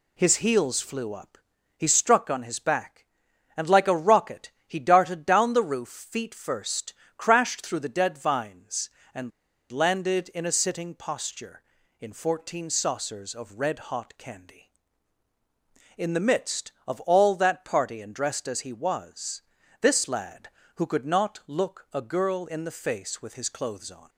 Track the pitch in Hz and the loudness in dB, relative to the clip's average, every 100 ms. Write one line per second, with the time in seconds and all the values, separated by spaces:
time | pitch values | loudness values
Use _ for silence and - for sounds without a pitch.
0 | _ _ 180 - 208 220 143 117 - 139 | _ _ 2 2 4 4 2 -4 -6 -8
1 | 113 101 - _ _ _ _ _ 156 - | -8 -8 -14 _ _ _ _ _ 2 2
2 | - 226 - 135 117 - - 139 - _ | 6 4 4 -6 -6 -4 0 0 -2 _
3 | _ _ _ _ _ - 160 196 190 170 | _ _ _ _ _ -8 4 6 6 2
4 | 170 214 - 104 - _ _ 160 127 180 | 6 6 4 -18 -20 _ _ -6 6 6
5 | 175 175 147 190 240 240 180 135 120 - | 6 -4 2 4 4 2 2 -4 -6 -16
6 | - 226 226 - - 117 - - - _ | -8 -6 -6 -10 -6 -6 -4 -8 -8 _
7 | _ - - 233 240 - - 165 143 175 | _ -4 4 6 4 -6 -6 -6 -4 0
8 | 185 151 156 135 107 90 95 - - _ | 0 0 -2 -2 -4 -16 _ -8 -8 _
9 | _ 127 123 _ _ _ _ 127 165 190 | _ -12 -12 _ _ _ _ 2 2 2
10 | 185 185 180 175 170 165 185 170 170 165 | 0 -2 -2 -6 -2 0 -2 -4 -10 -10
11 | - 143 - - 104 87 _ _ _ _ | -8 -6 -8 -10 -18 -18 _ _ _ _
12 | 113 101 160 160 - 170 165 - 170 123 | -16 -6 -4 -4 -6 -12 -6 -2 -2 -4
13 | - 104 98 117 110 101 143 147 - 127 | -8 -10 -12 -12 -14 -4 -4 -4 -6 -8
14 | 113 - 131 98 90 - _ _ _ _ | -8 -18 -16 -16 -20 -20 _ _ _ _
15 | _ _ _ _ _ _ _ _ _ - | _ _ _ _ _ _ _ _ _ -6
16 | 170 170 214 233 - - - _ - 123 | -2 0 2 0 -2 -8 -10 _ -10 -8
17 | - 180 202 185 185 175 - 160 120 113 | 4 6 6 4 0 0 0 0 0 -6
18 | 101 104 143 - - 123 131 113 165 147 | -12 -4 -4 -2 -6 -8 -8 -6 -4 -4
19 | 85 - - - _ _ _ _ 254 277 | -8 -12 -12 -12 _ _ _ _ 2 2
20 | - 120 92 - - _ _ - 165 151 | -2 -4 -6 -18 -20 _ _ -6 -2 -2
21 | 139 180 208 - - 147 185 - _ 139 | 2 0 0 -6 -8 -4 -4 -6 _ -8
22 | 117 170 190 185 170 160 165 - 156 107 | -4 -2 -2 -2 -6 -8 -8 -6 -6 -6
23 | 95 - 113 - 120 - 123 101 - 85 | -8 -12 -12 -8 -10 -6 -6 -6 -14 -18
24 | 82 | -20